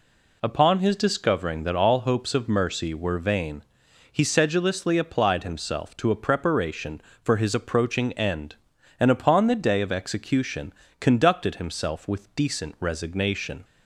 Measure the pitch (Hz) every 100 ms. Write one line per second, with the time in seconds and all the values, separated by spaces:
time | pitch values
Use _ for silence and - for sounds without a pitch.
0 | _ _ _ _ 117 - 156 185 196 202
1 | 208 - 120 92 87 80 80 87 101 127
2 | 120 123 - 135 113 101 90 - 85 80
3 | 87 87 87 104 78 73 _ _ _ _
4 | _ - 143 - 156 175 180 185 175 170
5 | 165 - 104 90 90 82 - 80 - -
6 | 113 107 - 139 175 143 82 - - 78
7 | - _ - 107 110 117 - 120 120 127
8 | 123 - 107 80 73 - _ _ _ _
9 | 123 123 - 170 226 240 135 101 98 92
10 | - 104 - 131 127 78 71 _ _ _
11 | - 120 160 185 95 - 87 - 82 78
12 | - 101 - - 147 - 78 - 87 80
13 | 82 95 101 98 - 80 - _